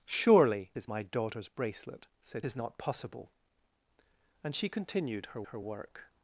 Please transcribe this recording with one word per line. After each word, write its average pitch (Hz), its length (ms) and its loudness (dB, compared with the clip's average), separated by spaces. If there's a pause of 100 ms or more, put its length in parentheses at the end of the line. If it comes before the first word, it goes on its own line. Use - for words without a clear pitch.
'Surely 123 720 6
is 113 120 -10
my 107 160 -4
daughter's 110 460 -4
bracelet,' - 580 -6 (160)
said - 220 -8
is 127 120 -6
not 117 220 -6
possible!' - 520 -6 (1120)
And 151 120 -4
she 208 120 -2
continued 156 600 -2
her 113 180 -10
her 110 140 -10
work. 101 500 -10 (140)